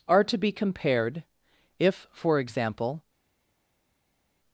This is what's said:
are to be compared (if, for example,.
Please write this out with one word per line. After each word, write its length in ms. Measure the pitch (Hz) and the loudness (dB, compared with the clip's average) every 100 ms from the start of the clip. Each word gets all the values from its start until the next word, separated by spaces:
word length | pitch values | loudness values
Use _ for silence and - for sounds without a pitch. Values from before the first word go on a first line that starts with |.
| - | 4
are 160 | 185 | 4
to 140 | 208 220 | 4 0
be 140 | 208 | -2
compared 720 | 196 202 180 151 123 113 160 - _ _ _ _ _ | 0 -4 -2 0 0 0 -6 -16 _ _ _ _ _
(if, 300 | 175 196 - | 0 0 -18
for 300 | - 170 151 | -6 0 0
example,. 640 | 120 - 113 107 117 156 _ _ _ _ _ _ _ _ _ _ _ _ _ _ _ | -2 -4 -4 -2 -6 -6 _ _ _ _ _ _ _ _ _ _ _ _ _ _ _